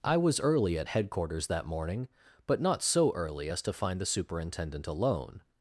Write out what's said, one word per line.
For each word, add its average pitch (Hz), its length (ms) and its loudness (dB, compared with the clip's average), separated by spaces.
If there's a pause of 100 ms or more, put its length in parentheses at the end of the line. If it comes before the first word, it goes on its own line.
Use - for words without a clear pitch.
I 160 140 4
was 170 220 4
early 127 380 4
at 78 120 -4
headquarters 85 600 -2
that 82 180 -2
morning, 82 420 -4 (400)
but - 140 2
not 170 220 2
so 165 300 4
early 76 380 -4
as 87 140 -4
to 101 100 -2
find 92 260 -2
the 92 60 -2
superintendent 82 800 -4
alone. 82 540 -2 (200)